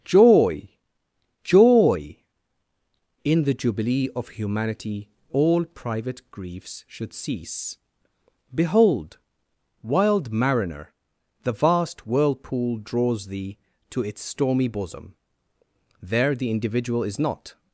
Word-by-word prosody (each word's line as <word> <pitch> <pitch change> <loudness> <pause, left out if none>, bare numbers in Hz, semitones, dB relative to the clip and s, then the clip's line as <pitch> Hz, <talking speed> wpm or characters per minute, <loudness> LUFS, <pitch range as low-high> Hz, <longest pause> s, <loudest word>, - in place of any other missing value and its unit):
Joy, 235 - +6 0.8
joy! 205 - +6 1.1
In 160 +2 +2
the 140 -1 +1
Jubilee 125 +2 -1
of 125 -1 -7
Humanity 105 -1 -5 0.2
all 165 +5 +2
private 125 -4 -7
griefs 90 -2 -12
should - - -11
cease! - - -7 0.8
Behold, 165 - +2 0.6
wild 195 - +1
mariner, 110 - -1 0.5
the 125 - -1
vast 170 +6 0
whirlpool 125 -2 -1
draws 115 -1 -2
thee 95 +1 -9 0.3
to - - -3
its 105 0 -8
stormy 130 -2 0
bosom! 100 -7 -10 0.9
There 120 +9 +1
the 125 -2 -4
individual 120 +2 -2
is 100 -1 -7
not. - - -4
120 Hz, 100 wpm, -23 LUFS, 110-150 Hz, 1.1 s, Joy